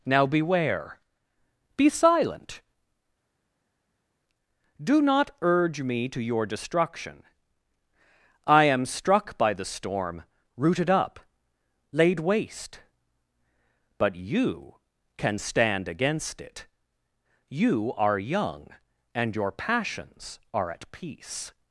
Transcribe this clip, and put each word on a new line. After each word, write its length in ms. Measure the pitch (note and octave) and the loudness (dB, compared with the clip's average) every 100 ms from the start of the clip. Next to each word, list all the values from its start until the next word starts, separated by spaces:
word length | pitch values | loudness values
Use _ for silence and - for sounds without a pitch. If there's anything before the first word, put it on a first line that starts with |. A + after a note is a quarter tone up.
Now, 200 | - C3+ | 4 4
beware! 720 | C#3 D#3 D#3+ F3+ D3+ F2+ C#2+ - _ _ _ _ _ _ _ - | 4 2 2 0 0 -2 -6 -18 _ _ _ _ _ _ _ 2
Be 100 | C#4+ | 2
silent! 720 | - E4 E4+ D#3 D#2 - - _ _ _ _ _ _ _ _ _ _ _ _ _ _ _ _ _ _ _ _ _ _ | 6 4 6 0 -4 -14 -20 _ _ _ _ _ _ _ _ _ _ _ _ _ _ _ _ _ _ _ _ _ _
Do 200 | D#3 D4+ | 2 4
not 300 | C#4+ C4+ C#4+ _ | 4 2 0 _
urge 400 | F3 F3 F3 D3 | 2 4 2 -2
me 260 | C3 A#2+ B2+ | -2 -2 -2
to 140 | B2+ | -4
your 240 | A#2 A2+ G#2+ | -2 0 -2
destruction. 760 | G#2+ - E3+ E3 - - C#2+ - _ _ _ _ _ _ _ _ _ _ _ - | -6 -4 -2 -2 -4 -16 -16 -20 _ _ _ _ _ _ _ _ _ _ _ 4
I 200 | D3+ D3+ | 6 6
am 200 | C3 B2+ | 2 -2
struck 520 | - - G3+ - - | -4 2 2 0 0
by 160 | A2+ | 0
the 120 | F#2 F#2+ | 0 -8
storm, 580 | - F#2+ G2 F2 E2+ - _ _ - | -8 -6 -4 -4 -8 -16 _ _ -2
rooted 340 | D3+ F3+ F3 | 0 0 2
up, 300 | F#3+ - - _ _ _ _ _ _ _ | 2 0 -8 _ _ _ _ _ _ _
laid 280 | C#3+ E3+ E3+ | 2 2 2
waste: 640 | D#3+ G#3+ - - - - _ _ _ _ _ _ _ _ _ _ _ _ | -2 -2 -4 -14 -18 -20 _ _ _ _ _ _ _ _ _ _ _ _
but 180 | G2+ F2+ | -2 -2
you 600 | F#2 G3 A#3 E2 C2+ _ _ _ _ - | -6 -2 -2 -4 -14 _ _ _ _ -4
can 220 | B2+ G2+ | -4 -4
stand 500 | - - A2+ F#2+ F2 | -2 0 2 0 -6
against 540 | E2+ C3 D#3 - - | -4 -2 -2 -8 -12
it; 240 | C#2+ - - _ _ _ _ _ _ _ _ | -16 -18 -20 _ _ _ _ _ _ _ _
you 460 | C3+ A#3+ C3 A2 - | -2 0 2 -2 0
are 220 | G#2 G2+ | 2 2
young 480 | G#2 F#3+ C3+ D2 - - _ _ _ | -2 -4 -4 -8 -18 -20 _ _ _
and 200 | A#2+ A#2 | -2 -2
your 160 | G#2+ G2 | -2 -4
passions 880 | - - A#3 - - C#2 - - - _ | -4 -4 -2 -4 -10 -14 -18 -20 -20 _
are 180 | A2 F2 | -6 -4
at 220 | E2 - | -8 -16
peace. 640 | - F3 - - - - _ _ | -16 -14 -14 -14 -12 -14 _ _